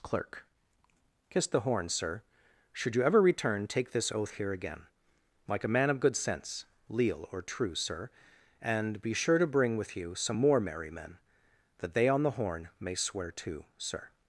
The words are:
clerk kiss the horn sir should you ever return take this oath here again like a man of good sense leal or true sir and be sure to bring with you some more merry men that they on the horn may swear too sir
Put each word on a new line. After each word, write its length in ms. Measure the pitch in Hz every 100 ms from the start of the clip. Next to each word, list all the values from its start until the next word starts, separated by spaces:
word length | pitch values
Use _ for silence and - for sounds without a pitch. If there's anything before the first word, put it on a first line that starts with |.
clerk 420 | - - - - - _ _ _ _ _ _ _ _
kiss 180 | - -
the 140 | 139
horn 280 | 113 110 85
sir 340 | - 85 101 _ _ _ _ _
should 220 | - -
you 80 | 113
ever 180 | 131 214
return 460 | 185 - 123 104 104
take 240 | 143 123
this 200 | 120 -
oath 240 | 110 104
here 160 | - 101
again 360 | 95 92 78 - _ _ _ _ _ -
like 160 | 101
a 40 | 107
man 220 | 120 139
of 100 | 135
good 160 | 139
sense 500 | 120 - 80 - - - _ -
leal 400 | 110 117 78 87
or 100 | 92
true 340 | - - 110
sir 340 | 80 - 82 110 - - - _ _
and 400 | 120 110 110 101
be 120 | 113
sure 240 | 107 - 165
to 100 | 170
bring 280 | 139 123 113
with 200 | 98 98
you 180 | 85
some 220 | 90 - 110
more 240 | 143 135
merry 300 | 95 80 80
men 280 | 82 80 87 _ _ _ _ _ _
that 160 | 90
they 140 | 117 123
on 140 | 139
the 100 | 147
horn 360 | 123 101 82 82 _
may 160 | 92
swear 380 | 90 - 98 85
too 320 | - - 76 - _
sir 320 | - - - _